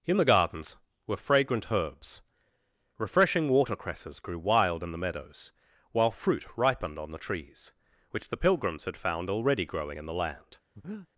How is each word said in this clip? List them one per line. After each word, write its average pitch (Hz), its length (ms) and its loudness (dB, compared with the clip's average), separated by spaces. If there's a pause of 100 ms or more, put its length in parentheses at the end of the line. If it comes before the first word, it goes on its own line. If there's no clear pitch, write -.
In 185 140 2
the 190 80 4
gardens, 87 540 4 (280)
were 101 120 -2
fragrant 131 520 2
herbs. 85 520 -2 (760)
Refreshing 160 520 2
watercresses 98 680 0
grew 87 200 -8
wild 90 440 2
in 85 100 -6
the 85 120 -6
meadows; 76 480 -8 (400)
while 113 180 4
fruit - 360 -2 (100)
ripened 113 420 0
on 78 140 -8
the 80 140 -10
trees, - 480 -8 (380)
which - 160 -8
the - 80 -6
Pilgrims 120 480 0
had 92 120 -6
found 87 320 -2
already 110 380 0
growing 76 320 -6
in 78 100 -10
the 80 80 -6
land. 82 400 -4 (640)